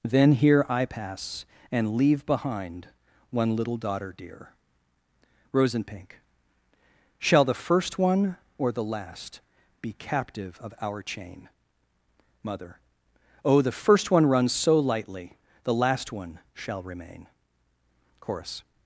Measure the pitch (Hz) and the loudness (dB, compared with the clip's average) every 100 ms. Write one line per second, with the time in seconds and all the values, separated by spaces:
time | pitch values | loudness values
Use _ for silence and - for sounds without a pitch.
0 | 117 131 139 131 147 147 135 123 127 - | 2 6 6 8 6 4 4 -2 -2 -6
1 | 98 95 - - - _ - 123 110 113 | -10 -10 -10 -12 -16 _ -4 -2 0 2
2 | 139 147 - 135 139 107 90 85 - _ | 2 2 0 -4 -2 -8 -8 -12 -16 _
3 | _ _ _ 120 113 110 113 117 113 98 | _ _ _ 0 0 0 -2 -4 -4 -6
4 | 95 90 87 - - _ _ _ _ _ | -8 -14 -18 -18 -20 _ _ _ _ _
5 | _ _ _ _ _ 131 131 117 104 98 | _ _ _ _ _ 2 2 0 -6 -12
6 | 90 - _ _ _ _ _ _ _ _ | -16 -20 _ _ _ _ _ _ _ _
7 | _ _ - 160 131 120 - 180 - - | _ _ 4 4 4 -2 0 0 0 -2
8 | 185 190 202 180 _ - 127 117 107 110 | 0 2 0 -4 _ -4 -4 -2 -6 -6
9 | 90 90 - - _ _ _ _ 117 - | -10 -16 -18 -20 _ _ _ _ -12 -12
10 | - 143 120 110 95 - 113 - 104 104 | -4 -4 -4 -10 -12 -12 -16 -8 -8 -8
11 | - - 90 85 - _ _ _ _ _ | -10 -12 -14 -18 -20 _ _ _ _ _
12 | _ _ _ _ 107 98 90 - _ _ | _ _ _ _ -10 -8 -12 -20 _ _
13 | _ _ _ _ 143 139 127 - - 202 | _ _ _ _ 4 4 4 0 4 4
14 | - 175 151 131 123 - - 156 135 113 | 6 4 6 4 2 0 4 4 2 -4
15 | 104 95 87 _ _ _ - 117 127 135 | -6 -14 -16 _ _ _ -2 2 2 0
16 | - 107 87 87 _ - - 98 90 90 | -4 -10 -10 -14 _ -14 -10 -8 -8 -12
17 | 82 82 - _ _ _ _ _ _ _ | -14 -18 -20 _ _ _ _ _ _ _
18 | _ _ - 90 - - _ _ | _ _ -8 -8 -8 -14 _ _